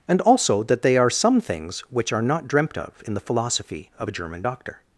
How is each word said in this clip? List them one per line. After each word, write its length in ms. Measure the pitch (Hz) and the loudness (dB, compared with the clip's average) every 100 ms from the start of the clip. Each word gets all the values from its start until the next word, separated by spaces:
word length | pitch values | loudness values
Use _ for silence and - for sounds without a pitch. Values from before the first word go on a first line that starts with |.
| - | 2
"And 140 | 185 | 2
also 420 | 196 254 - 104 | 6 4 4 0
that 180 | 110 120 | 2 2
they 160 | 135 127 | 4 4
are 120 | 123 | 4
some 320 | - 220 254 | 4 4 2
things 400 | - 80 80 - - | 0 -8 -8 -12 -6
which 220 | 123 113 | -4 -2
are 100 | 110 | -2
not 260 | 117 165 135 | 0 -2 0
dreamt 300 | 143 156 - | 0 0 -6
of 260 | 80 _ | -10 _
in 100 | - | -8
the 60 | 101 | -8
philosophy 720 | - 117 120 - - 80 - _ | -2 -2 0 -4 -6 -12 -12 _
of 120 | 107 | -8
a 40 | |
German 300 | 90 82 87 | -8 -10 -6
Doctor. 440 | 120 127 - - _ | -6 -6 -14 -16 _